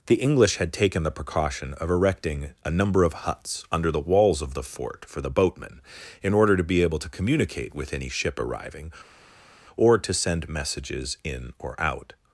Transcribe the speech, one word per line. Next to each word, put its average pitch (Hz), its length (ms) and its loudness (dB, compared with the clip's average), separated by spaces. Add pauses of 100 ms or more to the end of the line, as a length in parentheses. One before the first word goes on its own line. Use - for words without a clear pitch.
The - 80 6
English 127 420 4
had 82 160 -2
taken 95 300 0
the 78 80 0
precaution 71 640 -4
of 82 160 -4
erecting 85 600 0 (120)
a 76 60 -2
number 95 320 4
of 82 100 4
huts - 580 -8
under 82 200 0
the 76 80 0
walls 87 420 4
of 67 140 -8
the 67 80 -4
fort - 420 -10
for - 160 -10
the 69 80 -6
boatmen, 85 540 0 (400)
in 101 120 0
order 104 220 6
to 90 80 2
be 87 180 4
able 80 180 2
to 80 100 -10
communicate 107 640 -2
with 69 180 -8
any 65 160 -6
ship - 320 -4
arriving, 60 540 -8 (840)
or 117 220 8
to 95 160 -4
send 85 340 -2
messages 67 760 -8
in 62 360 -10
or - 200 -12
out. 76 360 -6 (180)